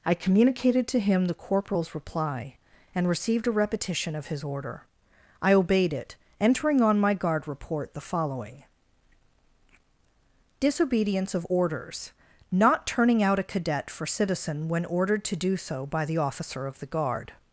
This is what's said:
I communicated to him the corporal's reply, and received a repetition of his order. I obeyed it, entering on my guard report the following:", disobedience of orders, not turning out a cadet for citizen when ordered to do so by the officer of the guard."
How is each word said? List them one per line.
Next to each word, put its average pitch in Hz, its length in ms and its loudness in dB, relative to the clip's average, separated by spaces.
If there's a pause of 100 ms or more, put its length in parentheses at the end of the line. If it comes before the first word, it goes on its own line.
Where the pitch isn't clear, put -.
I 180 120 2
communicated 247 720 4
to 254 120 0
him 190 280 2
the 175 60 -2
corporal's 196 600 -2
reply, 143 600 -6 (400)
and 180 120 0
received 226 380 0
a 240 60 2
repetition 208 640 -2
of 151 120 -8
his 147 160 -6
order. 139 440 -8 (540)
I 190 120 4
obeyed 185 400 4
it, 123 220 -8 (240)
entering 262 420 4
on 214 180 6
my 202 140 4
guard 165 340 0
report 147 460 -6
the 151 80 -10
following:", 135 640 -6 (2000)
disobedience 214 760 0
of 170 140 -2
orders, 180 640 -2 (360)
not 226 380 4
turning 233 340 4
out 196 180 2
a 185 100 -6
cadet 160 400 -2
for - 180 -8
citizen 165 600 -2
when 170 160 -2
ordered 190 400 -2
to - 100 -4
do 185 220 -2
so 135 280 -8
by 156 200 -4
the 160 120 -2
officer 139 480 -4
of 135 140 -10
the 143 80 -12
guard." 143 460 -4 (200)